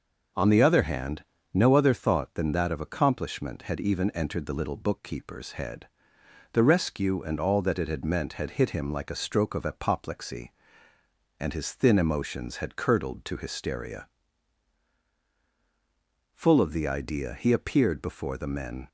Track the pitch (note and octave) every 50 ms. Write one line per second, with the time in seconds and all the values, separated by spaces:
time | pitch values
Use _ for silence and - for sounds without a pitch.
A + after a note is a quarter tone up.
0 | _ _ _ _ _ _ _ G2+ F2+ G#2 G#2+ G#2+ B2+ D#3+ E3+ C#3+ F#2 - D2 B1+
1 | C2 C#2 D2+ - - _ _ _ _ _ - F#2 A2 B2+ C3+ D3 C#3 C3+ A#2+ -
2 | - A#2 F#2 D2+ C2+ - _ - D#2+ D#2 D2+ F2 F2 E2+ E2 D2 D#2 _ - -
3 | F3 C3+ C3 - - - - - - C2+ A1 - - - B2 - - G2+ G2 F2
4 | F#2 G#2 - E2+ D#2+ D2 - F2 D2+ D2 C#2 D2 D2+ D2 C#2+ - - G#2 G2+ _
5 | - - - C2+ - - - B1 B1+ - - - C#2 A1+ A1+ - - _ _ _
6 | _ _ _ _ _ - - - - _ - A#2 A#2 C3 E3 F#3 - - _ -
7 | G2 F#2+ F#2+ E2+ - D#2+ D#2 D2 D#2+ F#2+ G2+ G#2 F2 F#2 E2 F2+ E2 D2 D#2 C#2
8 | C#2 D#2 F2+ F2 D2+ - - - D2+ C#2+ - - C3 - - E2 C#2+ C#2+ D2 D2
9 | D2 - D#2 - - - - G#2+ G#2+ - - E2 - D#2 - _ - - F#2+ -
10 | - - C#2+ - - - - A#1+ A#1+ - _ _ _ _ _ - _ _ _ _
11 | _ _ _ _ _ _ _ _ D2+ D2+ C#2+ D#2+ D2 - - _ - B2 G#2 G2
12 | E2+ D#2+ D#2 D2 C#2 - - C#2 B1 A#1+ - - D#2+ C2+ - - - - A#2+ G2+
13 | - C2+ B1+ C2+ - - - C#2 - - - - - E2+ C2+ A#1+ A#1+ A#1 A1 G1+
14 | - _ _ _ _ _ _ _ _ _ _ _ _ _ _ _ _ _ _ _
15 | _ _ _ _ _ _ _ _ _ _ _ _ _ _ _ _ _ _ _ _
16 | _ _ _ _ _ _ _ _ - E3 D#3+ C3+ G2 D#2 D2+ E2 D2+ C#2 C#2 C#2+
17 | C2+ - D#2 C#2+ C2+ A#1+ - - - A#2+ A#2+ A2+ _ - - D3 B2 G2 D#2+ -
18 | - F2+ - - - C#2 C2+ B1+ D2 C#2+ C#2 C#2+ C2+ A#1+ A#1+ C2 C2 -